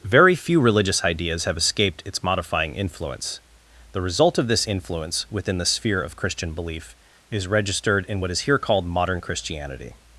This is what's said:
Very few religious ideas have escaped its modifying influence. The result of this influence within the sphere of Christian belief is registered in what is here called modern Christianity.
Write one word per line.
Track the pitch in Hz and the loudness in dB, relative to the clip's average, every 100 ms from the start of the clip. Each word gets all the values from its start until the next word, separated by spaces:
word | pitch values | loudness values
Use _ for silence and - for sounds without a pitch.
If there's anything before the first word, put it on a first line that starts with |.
Very | - 135 185 | 6 6 6
few | 180 - 170 | 4 2 4
religious | 120 107 98 - | 6 4 2 0
ideas | 87 82 85 82 | 0 -2 -4 -2
have | - 82 | -2 -2
escaped | - - 101 - | -2 2 0 0
its | - - | -10 -4
modifying | 90 92 85 82 80 | -2 -2 -2 -2 -2
influence. | 71 98 - 78 - - - _ - _ - - | -4 -6 -4 -8 -6 -10 -10 _ -20 _ -20 -8
The | 98 | -4
result | 90 87 165 170 | -2 4 4 4
of | 120 | 2
this | 113 | 0
influence | - 95 - 82 80 - - | 0 -2 -2 -6 -4 -6 -4
within | 104 85 92 | -4 -2 0
the | |
sphere | 85 - 113 95 | 0 0 0 0
of | 76 | -2
Christian | - - - 85 | -4 -6 -4 -6
belief | 80 85 80 - - _ _ _ | -6 -6 -8 -12 -20 _ _ _
is | 110 90 | -6 0
registered | 107 101 92 - 101 92 | 0 2 -2 2 2 0
in | 101 | -2
what | 92 | -2
is | 90 | -2
here | - 139 | 2 0
called | - 101 | 4 2
modern | 87 87 87 90 | 2 0 0 0
Christianity. | - 87 - 78 71 64 60 - _ | -4 -6 -6 -8 -8 -10 -12 -16 _